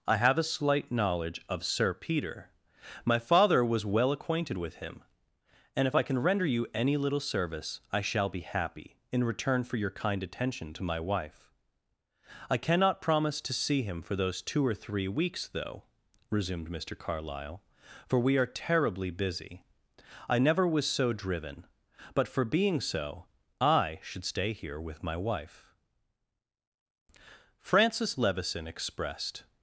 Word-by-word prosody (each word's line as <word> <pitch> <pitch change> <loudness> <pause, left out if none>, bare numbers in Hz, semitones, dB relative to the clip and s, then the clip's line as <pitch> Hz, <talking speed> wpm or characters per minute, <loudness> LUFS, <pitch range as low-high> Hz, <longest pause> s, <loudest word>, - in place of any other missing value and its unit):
I 110 - +5
have 125 +7 +5
a - - +3
slight 145 -4 +1
knowledge 90 -8 -1
of - - -4
Sir - - +2
Peter; - - -4 0.5
my 120 0 +4
father 170 - +7
was 115 -2 0
well 110 +6 +3
acquainted 160 - -2
with 85 -2 -6
him; - - -10 0.7
and 135 - +3
if 130 - -2
I - - +5
can 130 -3 -1
render 185 +2 +3
you 120 -6 +1
any 125 +6 +2
little 140 0 +1
service, 90 - -3
I 105 - +1
shall 100 -1 +1
be 90 -4 -9
happy, - - -4 0.2
in 125 -1 +2
return 120 +4 0
for 125 - -5
your 105 -4 -1
kind 100 -1 -2
attention 95 -3 -4
to 95 - -6
my 85 -1 -2
wife. 90 -3 -4 1.0
I - - +3
cannot 180 +3 +3
promise 155 -2 +2
to 130 - -3
see 140 +2 +2
him 90 -6 -6
for 100 - -4
those 95 -1 -1
two 145 +8 0
or 120 - +2
three 100 -2 -4
weeks, 165 - -2
though," - - -7 0.5
resumed 90 -5 -2
Mister 80 -2 -7
Carlyle, 80 +1 -7 0.5
"for 125 -1 +3
we 135 +2 +4
are 125 -1 0
terribly 105 - +1
busy. 90 0 -5 0.6
I 120 - +4
never 160 +8 +5
was 155 -5 +2
so 135 -4 +2
driven; 90 -9 -6 0.5
but - - +2
for 130 - 0
being 165 - +2
so 75 - -4 0.3
I - - +4
should - - -9
stay 105 +5 -1
here 75 -7 -9
with 80 -1 -10
my 80 -2 -3
wife." 100 +3 -5 1.9
Francis 225 - +4
Levison 90 -7 0
expressed 80 - -5
115 Hz, 155 wpm, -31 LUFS, 90-140 Hz, 1.9 s, father